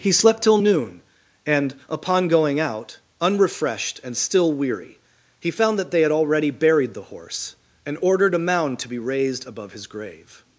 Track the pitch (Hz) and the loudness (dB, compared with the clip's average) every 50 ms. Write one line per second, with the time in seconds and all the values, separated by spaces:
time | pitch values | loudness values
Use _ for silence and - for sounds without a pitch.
0 | - 196 180 - - 220 220 220 - 220 220 208 202 208 196 156 120 98 90 87 | 2 2 2 6 6 4 4 6 4 4 4 6 4 4 2 2 0 -4 -10 -20
1 | _ _ _ _ _ _ _ _ _ 151 151 143 143 135 127 - - - 156 156 | _ _ _ _ _ _ _ _ _ 0 0 0 0 -2 -6 -10 -10 -10 -10 -8
2 | - - 180 185 185 170 165 160 156 147 139 147 160 139 110 110 113 - - - | -2 0 0 0 2 4 2 4 4 2 0 0 -2 -2 -4 -8 -10 -14 -20 -20
3 | _ _ _ _ 165 185 202 196 196 165 - - 156 135 113 98 - - - - | _ _ _ _ -2 0 4 4 2 2 2 -2 -2 -2 -2 -4 -6 -8 -10 -10
4 | - 127 120 - - - - 185 175 165 147 139 143 131 113 92 - - - _ | -12 -8 -6 -6 -4 0 2 2 2 2 0 0 -2 -2 -2 -4 -8 -16 -20 _
5 | _ _ _ _ _ _ _ _ - 170 165 - 220 220 220 202 185 - 175 170 | _ _ _ _ _ _ _ _ -6 -6 0 0 0 0 0 -2 -4 0 2 2
6 | 156 151 151 151 156 147 151 156 151 147 131 104 160 156 160 151 131 117 104 104 | 2 4 2 2 2 2 0 0 0 -2 -2 2 2 4 4 4 2 0 -6 -12
7 | 95 - 104 87 85 - - - - - - _ _ _ _ _ _ 143 147 - | -14 -14 -16 -16 -14 -12 -12 -10 -10 -12 -16 _ _ _ _ _ _ -10 -6 -2
8 | - 180 190 185 196 196 175 170 170 180 180 175 160 139 127 - - 120 123 120 | 0 2 2 4 2 2 2 0 0 0 0 0 0 -2 -4 -6 -8 -8 -8 -6
9 | 113 123 135 135 135 135 127 123 - 127 107 113 104 98 - 110 98 - - 107 | -4 -4 -2 0 0 0 -2 -6 -10 -14 -14 -14 -14 -14 -14 -16 -16 -12 -12 -12
10 | 107 98 82 80 82 _ - - _ _ _ | -12 -12 -14 -18 -20 _ -20 -20 _ _ _